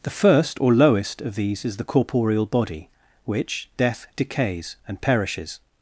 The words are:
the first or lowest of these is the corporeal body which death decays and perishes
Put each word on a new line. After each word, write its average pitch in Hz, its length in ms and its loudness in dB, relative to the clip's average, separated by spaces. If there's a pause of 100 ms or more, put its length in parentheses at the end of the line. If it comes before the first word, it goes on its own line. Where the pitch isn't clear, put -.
the - 140 -8
first 156 420 4
or 123 140 4
lowest 117 460 4
of 101 160 -8
these 101 300 -4
is 104 100 -6
the 104 80 -8
corporeal 113 640 0
body 98 420 -4 (380)
which - 500 -6
death 123 380 -2
decays 101 640 -4 (100)
and 98 160 -10
perishes 98 560 -2 (240)